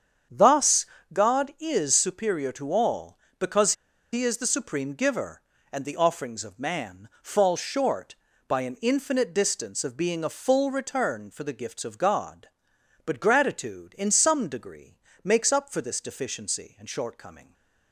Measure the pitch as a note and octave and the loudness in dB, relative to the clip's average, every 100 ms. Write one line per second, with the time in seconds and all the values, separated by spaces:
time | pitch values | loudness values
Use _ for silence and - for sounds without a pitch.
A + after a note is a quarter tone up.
0 | _ _ _ B2 A3 D4 - - - - | _ _ _ 6 8 8 4 2 0 -18
1 | _ E3+ G#3+ C4 C#4 - D#4+ B3+ C#3+ - | _ 2 4 2 -2 -6 -2 0 2 2
2 | F#3 F3 A3 E3+ C3+ B2 C#3+ F#3+ A3 G2 | 0 -2 -2 -2 -4 -6 -2 0 0 -2
3 | E2+ _ _ _ - G3+ G#3 - _ _ | -8 _ _ _ 0 2 2 0 _ _
4 | _ A#3+ B3 A3+ A#3+ C#4+ - D3 C3+ C#3+ | _ -2 -2 -2 -2 -4 -4 -4 -4 0
5 | C4+ A3 F#2 D#2+ _ _ _ C#3 C#3 C#3+ | 0 0 -6 -10 _ _ _ -8 -8 2
6 | E3+ - B2+ A2 G#2+ F#2+ C#3+ F3 G#2+ F#2 | 2 2 -10 -10 -12 -8 -6 -4 -8 -14
7 | G#2+ _ - G#3 F#3+ E3+ - C#4 B3+ G2+ | -20 _ -2 2 4 2 -4 -2 0 -2
8 | - - _ _ _ C3 B2+ B2+ A#3 C#4 | -8 -20 _ _ _ -2 -2 -2 0 0
9 | - B3+ A#3 E3+ G3 - G#2 G2 C#3+ B2 | 0 -2 0 0 0 -2 -6 -6 -6 -2
10 | F3 E3+ D#3 - - C4 C#4 C4+ C4 C4+ | -2 -2 -6 -4 2 2 2 -4 -4 -2
11 | G3+ A2 G#2 - D3 A#2+ A#2 - A#2+ G#2+ | -2 -4 -12 -10 -8 -6 -10 -8 -10 0
12 | F#3 F#3 E2+ E2+ - _ _ _ _ _ | 0 0 -4 -14 -20 _ _ _ _ _
13 | - C3+ G#3 C4 C4 - A#2 F#2 F2 - | -8 0 4 4 2 -2 -10 -12 -16 -6
14 | G3+ - D#4+ D#4 F3+ A#2+ G2 D2+ C#2 _ | 0 4 4 2 -2 -6 -10 -16 -20 _
15 | _ _ F3+ A3+ - C#4 C#4 E3+ B2 - | _ _ 2 2 4 0 0 -6 -6 -8
16 | B2 - B2 - G2+ - F2 _ G#2+ - | -8 -8 -8 -8 -6 -8 -8 _ -10 -8
17 | A#2+ - G2 D#2+ - _ _ _ _ | -8 -10 -20 -20 -20 _ _ _ _